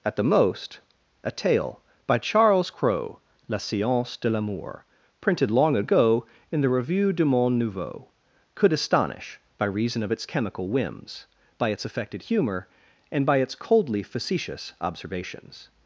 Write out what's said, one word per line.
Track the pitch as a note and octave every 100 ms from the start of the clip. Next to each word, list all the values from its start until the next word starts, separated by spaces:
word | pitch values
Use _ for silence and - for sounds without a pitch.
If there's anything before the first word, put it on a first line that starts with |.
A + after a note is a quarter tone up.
At | G#2+
the | G#2
most, | A2+ G3+ G2+ - - - _ _ _ _
a | A2
tale | - F#3 A#2+ C#2 - _ _ -
by | A#2+
Charles | - G#3+ A3 F#3+ F3
Cros, | - B2+ F2+ A1+ - _ _ -
La | G#2+
science | - G#2 A2 B2 B2
de | - A#2
l'amour, | A2 G#2 F#2+ - - _ _ _ _
printed | - F3+ A#2+
long | A#2 D#3
ago | A#2 A#2 F#3+ A#2 A2+ - _ _
in | D#3
the | C3+
Revue | B2+ B2 F#3 G3+
du | E3+ D#3
Monde | B2 B2 B2
Nouveau, | A2+ F#2+ D#2+ - - _ _ _ _
could | - G3+
astonish | D#3 - D#3+ D#2+ - - - _ _
by | G2+
reason | G2 A#2 A#2
of | G#2
its | A2 -
chemical | D3+ G#2 - F#2
whims, | B2+ F2+ G#1 - - - _ _ _
by | A2+
its | G2+
affected | A2+ - G#2 G2
humor | - A3+ B2+ F#2 - _ _ _ _
and | D3
by | C#3 C#3
its | C3
coldly | - - A3+ D#3 G#2
facetious | F#2+ A#2+ - - - C#2+ - _
observations. | F2 F2 - F#2 F2 - - - - _